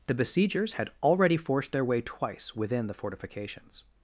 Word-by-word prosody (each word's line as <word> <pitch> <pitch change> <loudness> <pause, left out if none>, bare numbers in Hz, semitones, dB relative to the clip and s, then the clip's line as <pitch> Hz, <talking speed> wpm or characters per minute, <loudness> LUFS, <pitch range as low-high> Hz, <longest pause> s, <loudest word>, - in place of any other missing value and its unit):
The 135 - +2
besiegers 190 - +2
had - - -4
already 175 -1 +6
forced 140 -3 -2
their 135 -2 +1
way 120 -1 +1
twice - - -6
within 110 +1 -2
the 105 - -7
fortifications. 100 +1 -9
135 Hz, 165 wpm, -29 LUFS, 115-175 Hz, -, already